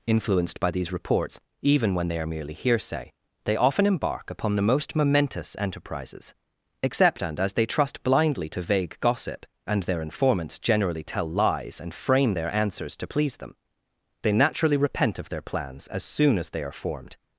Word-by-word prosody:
Influenced 100 -6 +1
by 90 - +1
these 90 0 -3
reports, 90 - -1 0.2
even 140 -9 +3
when 85 -1 -1
they 85 -1 -3
are 80 - -3
merely 80 -2 -6
hearsay, 120 +2 0 0.3
they 105 - +1
often 135 - +3
embark 195 -6 -1
upon 105 -2 -2
the 100 - +1
most 130 +11 +2
momentous 145 -2 +2
enterprises; 100 -3 -4 0.5
except - - +4
and, 80 -1 -4
as 95 +1 +1
they 115 - +2
trust 140 +4 0
blindly 135 - +2
to 90 - -5
vague 90 -1 -1
gossip, - - 0 0.2
and 105 -2 0
their 85 -2 -2
informants 85 - 0
generally 95 -8 +1
tell 80 - -3
lies 100 +7 0
and 85 +1 -9
frame 130 -2 +2
their 85 +1 -3
answers 105 -2 -1
to - - -7
please 150 -3 -1
them, - - -14 0.7
they 105 - +2
naturally 145 +6 +3
repent 145 0 0
of - - -10
their - - -6
plans 70 -1 -3
as - - -1
soon 145 -8 +5
as 85 - 0
they - - -5
are 70 - -7
formed. - - -8
105 Hz, 180 wpm, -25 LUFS, 85-135 Hz, 0.7 s, soon